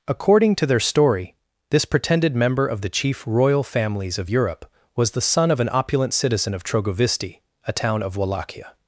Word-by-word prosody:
According 210 +1 +4
to 155 - +1
their 130 -5 +2
story, 105 -7 +2 0.3
this 150 0 +3
pretended 165 0 +1
member 130 +3 +1
of 115 -5 -6
the 105 - -5
chief 135 +8 -2
royal 135 +5 +2
families 105 -7 -3
of 95 -1 -7
Europe 120 -1 -2 0.3
was 120 -3 +1
the 125 - -4
son 165 +6 +3
of 155 - 0
an 120 -1 0
opulent 130 0 -1
citizen 110 -6 +1
of 95 -2 -8
Trogovisti, 110 +2 -2 0.3
a - - -3
town 110 -2 -2
of 95 0 -7
Wallachia. 95 -2 -6
120 Hz, 180 wpm, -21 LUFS, 105-140 Hz, 0.3 s, According